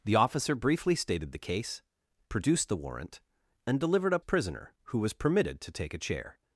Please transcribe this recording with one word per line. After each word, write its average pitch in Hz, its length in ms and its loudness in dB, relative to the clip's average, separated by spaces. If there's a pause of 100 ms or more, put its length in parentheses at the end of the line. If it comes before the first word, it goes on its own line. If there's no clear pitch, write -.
The 104 120 2
officer 127 400 4
briefly 151 400 2
stated 78 360 -2
the 76 60 -12
case, - 460 -4 (440)
produced - 420 0
the 98 80 0
warrant, 64 440 -10 (460)
and 135 120 2
delivered 185 340 2
up 175 120 -2
prisoner, 104 540 -2 (100)
who - 160 -2
was 110 140 0
permitted 147 480 0
to - 100 -14
take - 220 -6
a 85 40 -8
chair. - 400 -8 (180)